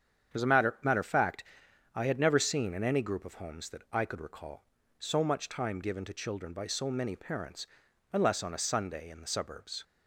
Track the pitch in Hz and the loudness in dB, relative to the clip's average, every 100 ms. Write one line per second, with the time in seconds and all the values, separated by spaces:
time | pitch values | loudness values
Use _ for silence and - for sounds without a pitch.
0 | _ _ _ 113 123 135 113 - 139 117 | _ _ _ -2 6 6 6 2 2 2
1 | - 147 98 - - - - _ _ 113 | 4 2 2 -2 -18 -20 -20 _ _ -2
2 | 123 127 156 143 - 151 107 87 113 139 | 0 4 6 6 4 0 0 0 2 2
3 | 101 95 90 - 85 80 - 82 - 113 | 2 -4 -4 -10 -10 -10 -12 -14 -4 -2
4 | 110 82 78 - 76 73 _ _ _ _ | 0 -4 -10 -10 -12 -12 _ _ _ _
5 | - 151 156 139 - - 120 95 101 95 | 0 2 4 0 -2 -2 -2 -2 -2 -4
6 | 95 - 120 101 87 87 104 - 135 127 | -6 -6 -6 -6 -6 -8 -6 -4 -2 -2
7 | 123 90 - 143 71 - - - _ _ | -2 -4 -6 -6 -6 -10 -14 -16 _ _
8 | _ 202 139 104 92 82 - 117 95 80 | _ 4 4 4 -4 -2 0 0 0 -6
9 | 82 80 82 107 82 71 - - - _ | -10 -12 -4 -4 -4 -10 -10 -12 -12 _